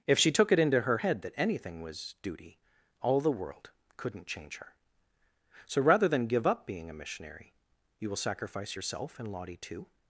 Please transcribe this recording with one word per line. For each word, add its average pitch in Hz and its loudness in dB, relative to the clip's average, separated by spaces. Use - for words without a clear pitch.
If 139 6
she 160 6
took 208 6
it 175 8
into 135 6
her 113 2
head 156 0
that - -8
anything 120 -2
was 80 -10
'duty,' 85 -10
all 131 2
the 151 2
world 90 -8
couldn't 98 -8
change - -10
her. - -18
So, - 0
rather 180 6
than 131 2
give 117 2
up 220 -2
being 82 -10
a 78 -12
missionary, 76 -14
you 107 -6
will 98 -4
sacrifice 101 -6
yourself - -10
and 110 -8
Lottie 90 -10
too?" - -12